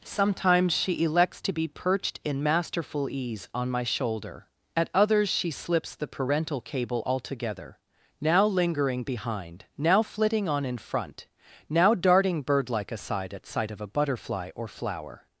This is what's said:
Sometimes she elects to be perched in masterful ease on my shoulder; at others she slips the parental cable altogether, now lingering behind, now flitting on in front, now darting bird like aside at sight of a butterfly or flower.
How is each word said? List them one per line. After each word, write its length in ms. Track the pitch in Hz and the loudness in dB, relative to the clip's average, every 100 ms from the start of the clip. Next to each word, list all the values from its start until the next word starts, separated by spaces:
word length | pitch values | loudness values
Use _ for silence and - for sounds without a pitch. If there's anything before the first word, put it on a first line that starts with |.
Sometimes 680 | - - 202 190 190 180 180 | -8 0 0 2 4 4 4
she 300 | - - 170 | 0 -2 0
elects 380 | 160 165 180 - | 2 4 2 0
to 120 | - | -4
be 140 | 160 160 | -2 -4
perched 520 | - 180 190 - - | -2 0 0 -2 -6
in 200 | 147 139 | -4 -2
masterful 640 | 147 160 175 180 - 147 139 | 2 0 0 -6 -4 -4 -2
ease 380 | 135 123 107 - | -4 -4 -6 -6
on 160 | 123 127 | -4 -2
my 140 | 123 | -2
shoulder; 640 | 120 - 123 110 95 71 - _ _ | -2 -2 -2 -2 -6 -12 -16 _ _
at 140 | - 165 | -2 0
others 340 | 185 202 214 202 | 4 4 4 2
she 220 | - 175 | 0 -2
slips 440 | - - 170 - | -6 0 0 0
the 120 | - 143 | -8 -8
parental 520 | - 131 147 160 135 | -2 0 0 0 -4
cable 440 | - 131 117 120 | -4 -4 0 -2
altogether, 720 | - 131 - 123 113 98 71 - _ _ _ _ | 0 -2 -4 -6 -4 -6 -10 -16 _ _ _ _
now 260 | 156 175 | 2 4
lingering 580 | 214 185 175 147 139 127 | 4 2 2 2 0 0
behind, 640 | 123 120 127 104 85 85 - - | -2 -4 -2 -4 -6 -14 -16 -2
now 240 | 156 196 | 4 4
flitting 480 | 220 - 214 220 196 | 2 0 0 2 0
on 160 | 143 | 0
in 140 | 135 123 | 0 -4
front, 480 | - 127 90 - - _ - - _ | -2 -4 -4 -12 -20 _ -20 -20 _
now 240 | 160 185 | 4 4
darting 480 | 214 180 185 190 170 | 4 6 6 4 0
bird 280 | 139 139 123 | 2 0 2
like 220 | 113 101 | -2 -2
aside 420 | 110 - 104 95 | -8 -4 -4 -4
at 120 | 98 | -8
sight 260 | - 131 110 | -6 -4 -4
of 100 | 101 | -6
a 60 | 104 | -2
butterfly 640 | 147 147 123 - 101 90 | 0 0 -2 -4 -4 -4
or 120 | - 113 | -8 -10
flower. 600 | - 113 87 76 57 _ _ | -6 -6 -4 -8 -14 _ _